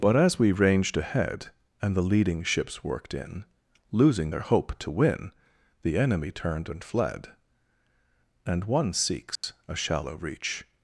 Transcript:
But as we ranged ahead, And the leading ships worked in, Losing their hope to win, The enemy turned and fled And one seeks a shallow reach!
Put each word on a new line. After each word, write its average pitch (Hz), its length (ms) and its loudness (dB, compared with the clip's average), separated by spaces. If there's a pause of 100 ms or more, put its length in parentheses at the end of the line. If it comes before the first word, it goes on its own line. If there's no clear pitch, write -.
But 107 160 4
as 175 220 4
we 107 120 6
ranged 95 460 4
ahead, - 540 -2 (320)
And 101 120 0
the 92 140 2
leading 92 340 2
ships - 400 -4
worked - 300 -6
in, 78 320 -10 (460)
Losing 104 400 4
their 78 160 -4
hope - 380 0
to - 100 -8
win, 98 420 0 (500)
The 82 140 0
enemy 98 360 0
turned 80 360 -4
and - 160 -10
fled - 460 -4 (1160)
And 90 200 -2
one 117 280 0
seeks - 600 -6 (160)
a 80 80 -6
shallow 73 400 -4
reach! - 480 -8 (180)